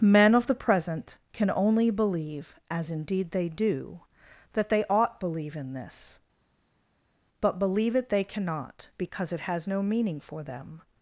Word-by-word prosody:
Men 205 +1 +9
of 240 0 +5
the 270 - +2
present 180 -9 0
can 205 -3 +1
only 220 +5 +4
believe, 165 -9 -2 0.2
as 165 -1 -3
indeed 165 +3 -3
they 180 -3 0
do, 170 -2 -2 0.5
that 215 -1 0
they 215 -1 +3
ought 230 +4 +3
believe 160 -4 -5
in 135 -3 -8
this; 130 -2 -11 1.2
but 180 - +1
believe 210 +4 +2
it 255 -1 +1
they 200 -1 +2
cannot, 165 - -6
because 180 -1 -5
it 170 -2 -4
has 175 -1 -3
no 195 0 0
meaning 205 -4 0
for 155 +2 -11
them. 150 +4 -12
190 Hz, 160 wpm, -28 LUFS, 160-215 Hz, 1.2 s, Men